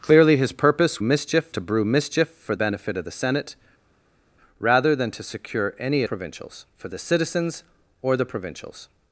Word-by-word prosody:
Clearly 155 0 +8
his 135 -3 +1
purpose 150 -1 +2
mischief 145 +7 +1
to - - -5
brew 105 +4 -1
mischief 145 +7 +1
for 105 - -5
benefit 105 -1 -3
of 90 - -5
the - - -10
Senate, 130 +2 -3 1.0
rather 130 +6 +4
than 125 -5 -3
to - - -12
secure 100 - -5
any 135 +3 0
provincials 95 - -9
for - - -12
the - - -11
citizens 170 0 -2 0.4
or 130 0 +1
the 130 -1 -1
provincials. - - -11
135 Hz, 160 wpm, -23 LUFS, 110-155 Hz, 1.0 s, Clearly